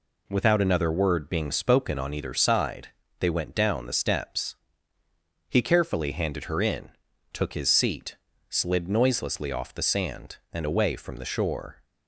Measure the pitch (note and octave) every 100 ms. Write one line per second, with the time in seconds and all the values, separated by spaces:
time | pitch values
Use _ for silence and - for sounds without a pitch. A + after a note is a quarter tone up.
0 | _ _ _ G2 A2+ G#2+ F#2+ F2 E2 E2
1 | G2 F2 D2 E2 D2 - - C3 - C#2
2 | C2+ D2 C2 - - A2 C#2+ G#1 - _
3 | _ _ F2+ E2 C#2+ - G#2+ C#2+ A#1+ -
4 | - F2+ - - - - _ _ _ _
5 | _ _ _ _ _ B2 - F3 E3+ E2+
6 | D2 D2 D#2+ D2+ - D#2+ G#2+ D2 D2 _
7 | _ _ _ - F#2 D#2+ C#2+ - A#2+ D2
8 | - - _ _ _ - F2+ F2+ F2 G#2+
9 | C3 B2 D2 - D2 B1 B1+ - - G#2
10 | E2+ A1 A1 - _ E2+ D#2+ G3 F#2 B1+
11 | - A#1+ B1+ - F#2+ C2 G1+ - _ _